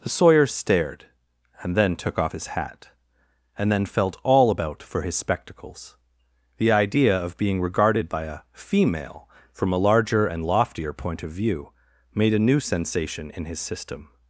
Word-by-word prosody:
The - - -7
Sawyer 160 -4 +6
stared, - - -1 0.6
and 90 +1 -5
then 100 -5 +4
took - - -6
off - - -1
his - - -8
hat, - - -8 0.7
and 105 +1 0
then 100 -1 +2
felt 95 -1 -1
all 130 -3 +6
about 80 -8 -3
for - - -5
his - - -4
spectacles. - - -6 0.6
The 115 - +2
idea 105 +2 +4
of 85 -1 -5
being 100 -3 -1
regarded 105 +3 +2
by 80 -2 -5
a 75 -2 -11
"female" 85 - -2 0.2
from 95 -1 -2
a 90 +1 0
larger 110 0 +4
and 85 -3 -5
loftier 80 -2 0
point 85 +1 -8
of 85 - -8
view, 90 -4 -4 0.4
made 110 +1 +2
a 105 - +3
new 130 +7 +4
sensation 80 - -4
in 85 -1 -9
his 80 -1 -8
system. 80 - -8
95 Hz, 170 wpm, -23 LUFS, 85-110 Hz, 0.7 s, Sawyer